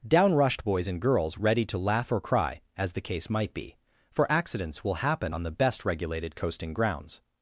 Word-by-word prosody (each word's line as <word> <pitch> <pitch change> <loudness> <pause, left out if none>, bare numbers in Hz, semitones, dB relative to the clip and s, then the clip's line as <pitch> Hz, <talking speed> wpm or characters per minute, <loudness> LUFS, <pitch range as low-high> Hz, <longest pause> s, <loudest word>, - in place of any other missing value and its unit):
Down 180 - +7
rushed 140 -4 +3
boys 95 -3 0
and 90 -3 -4
girls 120 - +2
ready 110 +3 +3
to 100 -1 -2
laugh 105 +7 0
or 120 - +2
cry, - - 0
as 95 -2 -2
the 95 +2 -6
case 90 +3 -3
might 110 -2 -1
be, - - -10 0.3
for - - +2
accidents 80 - 0
will - - -2
happen 80 - 0
on 80 0 -4
the 85 - -4
best 120 +9 +1
regulated 80 -2 -3
coasting 80 -1 -4
grounds. - - -2
95 Hz, 200 wpm, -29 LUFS, 85-115 Hz, 0.3 s, Down